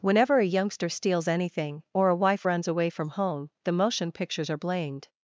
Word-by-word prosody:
Whenever 230 Hz, +8 st, +5 dB
a 220 Hz, -, +4 dB
youngster 190 Hz, -1 st, -1 dB
steals 175 Hz, -1 st, 0 dB
anything, 165 Hz, -3 st, -2 dB
or 190 Hz, 0 st, +4 dB
a 180 Hz, -, +4 dB
wife 195 Hz, +1 st, +2 dB
runs 175 Hz, -1 st, 0 dB
away 170 Hz, 0 st, +1 dB
from 160 Hz, -2 st, -5 dB
home, 150 Hz, -5 st, -3 dB
the 180 Hz, -, 0 dB
motion 185 Hz, -2 st, +1 dB
pictures 165 Hz, -4 st, -4 dB
are 155 Hz, -, -2 dB
blamed. 160 Hz, -4 st, -5 dB
175 Hz, 190 wpm, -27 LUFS, 165-190 Hz, -, Whenever